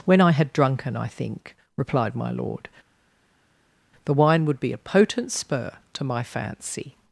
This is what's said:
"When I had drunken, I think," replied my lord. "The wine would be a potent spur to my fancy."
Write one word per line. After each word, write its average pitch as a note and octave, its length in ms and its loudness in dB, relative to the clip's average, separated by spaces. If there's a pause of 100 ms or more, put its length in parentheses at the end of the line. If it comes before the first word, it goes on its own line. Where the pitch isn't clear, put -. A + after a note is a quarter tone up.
"When F#3 160 6
I F3 100 6
had D3 220 2
drunken, C3 420 0
I A2+ 120 -4
think," - 480 -10 (220)
replied A#2+ 380 -2
my A#2 160 -4
lord. B1 380 -6 (1400)
"The D3+ 80 2
wine D#3 320 4
would D3 140 -2
be B2 120 -4
a A#2+ 60 -8
potent G#3+ 520 2
spur - 460 -6 (160)
to - 120 -6
my B2 180 -2
fancy." - 760 -10 (160)